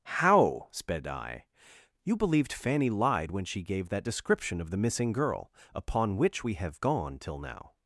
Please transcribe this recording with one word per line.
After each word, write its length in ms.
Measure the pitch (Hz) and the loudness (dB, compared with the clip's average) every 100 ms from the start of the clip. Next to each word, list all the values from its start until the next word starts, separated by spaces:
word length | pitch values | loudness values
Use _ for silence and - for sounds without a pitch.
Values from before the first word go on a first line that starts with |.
"How!" 640 | - - 170 202 95 60 - | -6 2 6 8 6 2 -10
sped 360 | - - 82 71 | -12 -4 -4 -4
I. 380 | 67 58 60 _ _ - - _ _ | -8 -8 -12 _ _ -20 -20 _ _
"You 120 | - | -2
believed 380 | 214 202 156 135 | 0 4 4 2
Fanny 360 | - 120 143 131 | -2 0 2 2
lied 420 | 104 127 104 80 | 2 2 2 -2
when 140 | 95 | -4
she 160 | 90 101 | -4 -6
gave 280 | 87 95 90 | -2 -4 -2
that 160 | 101 | -4
description 580 | 117 - - 208 - 87 | -4 -6 0 0 0 -4
of 80 | 82 | -2
the 80 | 98 | 0
missing 340 | 117 - 120 | 0 0 -2
girl 400 | 113 143 58 - _ - - | 0 -2 -2 -8 _ -10 -8
upon 420 | - 113 113 98 | -2 0 2 2
which 280 | 185 - | 0 0
we 120 | 120 | -4
have 260 | 85 87 - | -4 -6 -2
gone 380 | 127 147 73 67 | 0 0 -2 -8
till 200 | - 71 | -10 -8
now?" 340 | 71 - - _ | -10 -12 -18 _